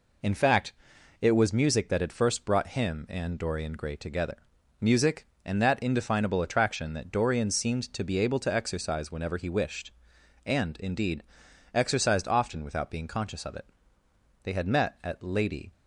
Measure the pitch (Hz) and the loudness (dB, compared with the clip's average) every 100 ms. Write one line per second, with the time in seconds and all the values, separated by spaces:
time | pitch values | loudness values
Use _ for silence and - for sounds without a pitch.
0 | _ _ 104 95 135 110 - _ - - | _ _ -2 4 6 4 2 _ -20 -20
1 | - _ 113 113 110 113 147 117 - 87 | -20 _ 4 6 6 4 4 2 2 0
2 | 82 - 120 - - 98 - 131 107 78 | -2 0 0 0 2 2 2 -2 -2 -2
3 | 73 92 85 85 82 78 78 80 76 73 | -6 -4 -4 -2 -2 -2 -4 -6 -8 -8
4 | 80 80 82 - _ _ _ _ 104 120 | -6 -4 -4 -6 _ _ _ _ 4 4
5 | 147 156 _ _ - 98 120 139 123 123 | 4 0 _ _ -4 2 2 2 0 -2
6 | - 107 104 92 82 - 107 - 80 78 | 0 0 2 0 0 2 0 0 -6 -8
7 | 90 101 120 123 104 - 117 123 - - | -4 0 2 0 0 -2 -2 -2 -4 -8
8 | 90 95 117 131 - 107 - 90 - 78 | -2 0 2 0 0 -2 -2 -6 -4 -4
9 | 76 82 82 87 90 92 82 - - _ | -4 -6 -4 -4 -2 -2 -2 -6 -14 _
10 | - _ _ _ 110 139 90 76 92 90 | -20 _ _ _ -4 -2 -2 -4 -6 -2
11 | 101 76 - - - - - - 131 135 | -2 -2 -8 -20 -20 -20 -4 -2 0 0
12 | - 101 - 117 120 82 73 80 71 82 | 2 2 2 0 0 -6 -6 -6 -4 -6
13 | 80 110 104 82 - - - _ _ _ | -6 -4 -6 -6 -10 -10 -16 _ _ _
14 | _ _ _ _ - 92 87 143 113 - | _ _ _ _ -4 -2 0 2 0 -2
15 | 90 - 90 101 104 78 - _ | -8 -8 -2 0 0 -4 -10 _